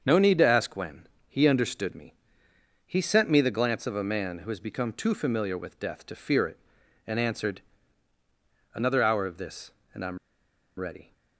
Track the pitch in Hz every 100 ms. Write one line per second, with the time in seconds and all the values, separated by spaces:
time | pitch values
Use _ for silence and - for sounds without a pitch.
0 | - 170 196 170 139 120 - 98 85 82
1 | - _ _ - 147 131 117 - 95 80
2 | 71 _ _ _ _ _ _ _ _ 185
3 | - 220 214 147 127 104 120 110 - 104
4 | 98 107 95 87 90 98 104 - 120 -
5 | 226 214 139 113 101 92 87 _ 95 -
6 | - - - 139 85 - _ _ _ _
7 | - 110 117 110 107 95 _ _ _ _
8 | _ _ _ _ _ _ _ 113 123 131
9 | 110 110 95 87 87 - - _ _ -
10 | 92 90 _ _ _ _ _ - 90 80
11 | - _ _